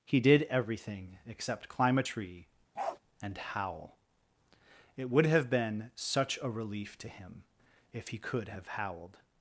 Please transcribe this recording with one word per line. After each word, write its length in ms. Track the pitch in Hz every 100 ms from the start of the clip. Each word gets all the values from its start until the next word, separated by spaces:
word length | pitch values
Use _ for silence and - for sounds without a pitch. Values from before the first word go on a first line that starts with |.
He 160 | - 139
did 240 | 127 147
everything 760 | 151 127 110 113 - 101 92 92
except 440 | 120 110 - 110 -
climb 280 | - 127 131
a 60 |
tree, 480 | 131 - 92 90 - _ _ - - - _ _
and 140 | 101 95
howl. 600 | - 107 95 80 - _ _ _ _ _ _ _ _ - -
It 140 | - 127
would 160 | 135
have 240 | 160 160 123
been 420 | 123 113 107 113
such 440 | - - 143 135 -
a 100 | 131
relief 460 | 110 107 104 101 -
to 100 | -
him 340 | - 92 92 - _ _ _ _
if 160 | 117 -
he 80 | 110
could 320 | - 123 95
have 180 | 95 87
howled. 500 | - 101 85 87 - _ _